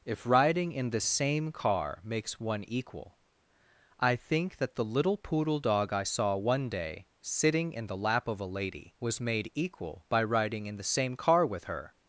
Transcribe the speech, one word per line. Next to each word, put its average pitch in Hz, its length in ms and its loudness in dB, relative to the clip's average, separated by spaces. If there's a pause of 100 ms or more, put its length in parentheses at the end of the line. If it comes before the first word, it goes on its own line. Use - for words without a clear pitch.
If - 220 -6
riding 156 460 4
in 127 180 -2
the 113 100 0
same 151 520 0
car 87 520 0
makes 110 360 -6
one 110 240 -2
equal, - 560 -8 (800)
I 123 160 4
think 160 420 -2
that - 160 -2
the 117 120 0
little 151 320 2
poodle 156 420 0
dog 104 340 2
I 98 100 0
saw 101 320 0
one 123 340 0
day 87 360 -4 (160)
sitting 160 520 0
in 113 120 -6
the 95 120 -4
lap 107 300 2
of 104 120 -2
a 98 80 -4
lady 95 520 -6
was 117 220 -2
made 113 320 -2
equal 147 560 -6
by 113 140 4
riding 110 420 0
in 104 120 -8
the 98 140 -4
same 127 260 -2
car 165 300 4
with 101 180 -4
her. 76 280 -6 (160)